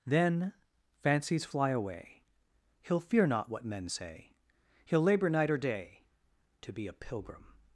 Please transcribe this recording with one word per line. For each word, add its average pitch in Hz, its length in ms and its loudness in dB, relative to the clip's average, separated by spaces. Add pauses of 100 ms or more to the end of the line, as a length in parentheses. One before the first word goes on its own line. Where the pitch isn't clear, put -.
Then, 170 480 2 (440)
fancies 147 480 0
fly 139 240 0
away, 98 540 -4 (580)
He'll 175 180 0
fear 196 280 4
not 113 220 0
what 113 160 -8
men 98 240 -6
say; - 440 -10 (520)
He'll 160 160 2
labor 190 280 4
night 156 220 2
or 151 60 2
day 113 460 -6 (580)
To - 120 -12
be 104 140 -6
a 87 60 -10
pilgrim." - 600 -12 (220)